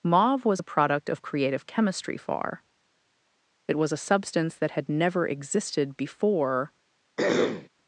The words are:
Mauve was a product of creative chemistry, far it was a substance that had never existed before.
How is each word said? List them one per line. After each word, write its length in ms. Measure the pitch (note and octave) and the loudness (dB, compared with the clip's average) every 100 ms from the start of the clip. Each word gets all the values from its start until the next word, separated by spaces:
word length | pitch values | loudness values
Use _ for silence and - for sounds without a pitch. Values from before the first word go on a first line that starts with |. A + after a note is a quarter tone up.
Mauve 420 | F3 F3 A3+ C4+ | 4 4 4 2
was 160 | A#3+ F#3 | 2 0
a 40 | |
product 460 | - - D3 C#3+ - | 0 2 2 2 -2
of 120 | C#3 | -6
creative 460 | - D3 C3+ C3+ - | -4 0 0 0 -4
chemistry, 500 | - G#3 - - - | 0 0 0 -8 -8
far 460 | - - - - _ _ _ _ _ _ _ _ _ _ - | -4 -4 -4 -8 _ _ _ _ _ _ _ _ _ _ -4
it 100 | D3+ | 0
was 160 | D#3 | 0
a 60 | D3+ | -2
substance 560 | - G3 - F3 E3 | 2 0 2 -2 -2
that 160 | - D#3 | -2 -2
had 180 | - C#3+ | -2 -2
never 380 | D3+ F3 F3+ E3 | 0 2 0 -2
existed 680 | C#3 C#3 G3+ - - C#3 | -4 -2 -2 -2 -2 -2
before. 800 | C3+ C#3 - G#3 F#3 C3+ C3 C#3+ _ _ _ _ - F#3+ - - G3 - _ | -4 -8 -2 0 2 0 0 -4 _ _ _ _ -2 0 2 0 -2 -12 _